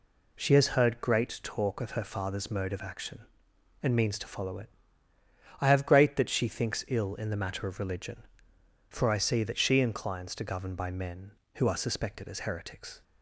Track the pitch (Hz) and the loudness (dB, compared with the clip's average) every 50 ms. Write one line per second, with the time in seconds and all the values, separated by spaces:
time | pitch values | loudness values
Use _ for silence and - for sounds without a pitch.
0 | _ _ _ _ _ _ _ - - - 139 143 135 - - 131 123 120 120 - | _ _ _ _ _ _ _ -8 2 6 6 6 6 4 2 4 4 4 2 0
1 | - - 113 110 120 - - - - - - - 104 101 - - 123 - - 117 | 0 2 2 2 2 -2 -6 -12 -12 -8 -4 -2 -2 -2 -2 -4 -8 -4 -4 -6
2 | 104 - - 101 95 98 95 101 - - 110 98 95 95 98 92 - 92 90 - | -6 -4 -6 -4 -4 -2 -4 -4 -6 -4 -2 -2 -2 -2 -4 -6 -8 -10 -10 -10
3 | - - - - - - _ _ _ _ _ _ _ _ _ _ - 139 120 113 | -12 -12 -12 -14 -18 -20 _ _ _ _ _ _ _ _ _ _ 0 2 4 4
4 | 113 104 101 - - - - - 98 95 95 98 104 - _ _ _ _ _ _ | 2 2 0 -4 -10 -10 -8 -6 -6 -6 -6 -8 -12 -14 _ _ _ _ _ _
5 | _ _ _ _ _ _ _ _ _ - - - 143 135 139 135 135 - 147 139 | _ _ _ _ _ _ _ _ _ -20 -8 0 4 6 6 6 6 8 8 10
6 | 147 143 - - 123 - - - 123 113 - - 120 110 104 - - - 131 113 | 10 8 6 0 0 0 0 -2 -2 -2 -2 -2 -4 -2 -2 -6 -4 -2 -2 0
7 | 104 95 101 - 110 107 104 101 98 92 87 - - 98 90 - 101 92 92 87 | 0 -2 -4 -6 -4 -4 -2 -2 -2 -4 -4 -4 -6 -6 -4 -4 -4 -4 -4 -6
8 | - - - - - - - - - - _ _ _ _ _ _ _ _ - - | -6 -10 -12 -12 -18 -20 -20 -20 -20 -20 _ _ _ _ _ _ _ _ -4 0
9 | 127 117 107 101 - - 127 117 107 101 107 - - - 135 135 131 117 107 - | 2 2 2 2 0 0 2 0 0 0 -2 -2 2 4 4 4 4 2 0 -4
10 | - 107 92 90 90 92 - - 113 101 98 92 92 92 92 90 92 90 90 92 | -4 -4 -6 -6 -8 -10 -8 -8 -6 -4 -4 -4 -4 -6 -4 -4 -4 -4 -4 -4
11 | 92 90 87 92 95 101 - _ _ _ _ - 127 110 92 - - - - - | -6 -6 -6 -10 -14 -18 -20 _ _ _ _ 0 0 0 0 0 -4 -4 -4 -4
12 | - 101 - - - - 95 - - - 87 78 - - - - - - - - | -6 -8 -6 -10 -12 -10 -10 -8 -6 -6 -6 -6 -10 -14 -16 -16 -16 -18 -18 -18
13 | _ _ _ _ | _ _ _ _